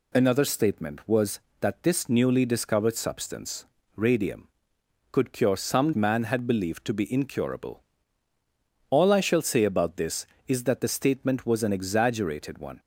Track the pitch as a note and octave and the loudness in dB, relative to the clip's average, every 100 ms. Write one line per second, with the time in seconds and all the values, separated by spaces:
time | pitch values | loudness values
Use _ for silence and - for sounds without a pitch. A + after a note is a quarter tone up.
0 | _ B2+ B2+ B2 C#3 - G#2+ - D#2+ C#2+ | _ 2 4 2 0 2 0 0 -10 -10
1 | - A2 G#2 - _ _ G#2+ - E3 F3+ | 0 2 2 -4 _ _ -4 -2 -2 -2
2 | - A#2 B2+ B2+ A#2+ A#2+ - G#2+ A2 - | 0 2 4 2 2 -2 0 0 0 -2
3 | - C2+ - A#1 - - - _ _ - | -8 -8 -10 -10 -12 -14 -16 _ _ -2
4 | A2+ B2 F2 A1 - _ _ _ _ _ | 0 2 -2 -6 -18 _ _ _ _ _
5 | _ - B2+ - A2+ F#2+ - C3 D3+ C3 | _ -2 -2 0 2 2 0 0 0 2
6 | G#2 A2+ A2+ B2+ B2 A#2 F2 D#2+ - G#2 | 0 0 -2 -4 0 0 -2 -4 -6 -4
7 | G#2 B2+ C#3 - D2 B1 B1 - _ _ | -2 -2 -4 -4 -6 -6 -10 -14 _ _
8 | _ _ _ _ _ _ _ _ _ C#3 | _ _ _ _ _ _ _ _ _ 2
9 | F#3 G3+ - E3+ - B2 G#2 F#2 E2 - | 4 4 2 0 2 2 2 2 -2 -2
10 | E2 - - _ - B2+ A#2+ A#2+ A#2 - | -6 -6 -12 _ -4 -2 -2 -2 -2 0
11 | C#3 C3+ C3+ C3 A#2 A2+ G#2+ F#2+ F#2 G#2+ | 0 0 -2 -2 0 0 0 -2 0 0
12 | A#2+ A2+ F2+ D2+ - D2+ C#2 B1+ | 2 0 -4 -4 -10 -12 -14 -14